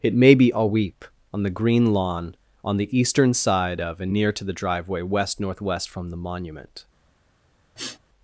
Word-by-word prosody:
It -, -, +1 dB
may 130 Hz, +3 st, +10 dB
be 130 Hz, -3 st, +6 dB
aweep 110 Hz, -4 st, -1 dB, 0.3 s
on 100 Hz, +1 st, -4 dB
the 100 Hz, -, -2 dB
green 115 Hz, +3 st, +2 dB
lawn 90 Hz, -3 st, -3 dB, 0.3 s
on 100 Hz, +1 st, -2 dB
the 100 Hz, 0 st, -2 dB
eastern 125 Hz, +1 st, +3 dB
side 90 Hz, -7 st, 0 dB
of 85 Hz, +1 st, -7 dB
and 95 Hz, +1 st, -4 dB
near 105 Hz, +1 st, +1 dB
to 105 Hz, -, -9 dB
the 95 Hz, -, -5 dB
driveway 90 Hz, +1 st, -5 dB
west 100 Hz, +2 st, -3 dB
northwest 95 Hz, -2 st, -5 dB
from 90 Hz, -2 st, -11 dB
the 85 Hz, -, -11 dB
Monument. 85 Hz, -5 st, -12 dB
95 Hz, 170 wpm, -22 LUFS, 90-110 Hz, 0.3 s, may